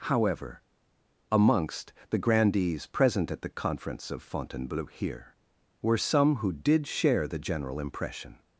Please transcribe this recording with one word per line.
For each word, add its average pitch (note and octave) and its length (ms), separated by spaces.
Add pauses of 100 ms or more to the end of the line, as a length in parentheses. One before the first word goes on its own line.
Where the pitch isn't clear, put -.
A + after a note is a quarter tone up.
However, F2 580 (640)
amongst G#2+ 640 (160)
the A2 100
grandees G2 680
present G#2 440
at D#2 100
the - 80
conference - 640
of C2 120
Fontainebleau C#2 640
here C2+ 500 (460)
were A2+ 160
some C#3+ 400
who G2+ 140
did C#3+ 340
share G#2 420
the D#2 120
general D2 400
impression. C2+ 600 (200)